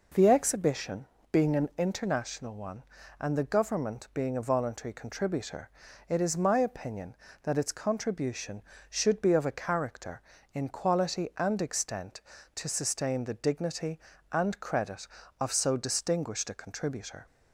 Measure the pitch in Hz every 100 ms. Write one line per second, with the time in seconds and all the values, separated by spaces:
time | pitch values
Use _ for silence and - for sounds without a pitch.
0 | _ - 196 269 - 220 170 131 - 101
1 | 131 _ _ 160 151 147 147 - 180 -
2 | 208 131 117 - 120 104 98 101 - -
3 | - - 147 147 139 208 220 196 120 117
4 | - 143 131 127 117 131 120 113 120 -
5 | 113 - 196 165 - 73 - - - -
6 | - 170 175 160 185 240 247 - 123 104
7 | 90 - - - - 147 143 - 208 220
8 | 233 180 131 117 - 104 - - - -
9 | 214 214 190 165 143 - - 170 131 -
10 | 90 85 - - _ 143 135 - 185 180
11 | 180 - 170 - 190 214 160 - - 104
12 | 90 - - - - - 151 - 143 -
13 | 135 131 123 110 147 147 170 - 160 160
14 | - - _ 160 190 202 - 135 104 95
15 | - - - _ 135 - 143 131 123 -
16 | - 170 147 104 - 98 - - 151 127
17 | - - - _ _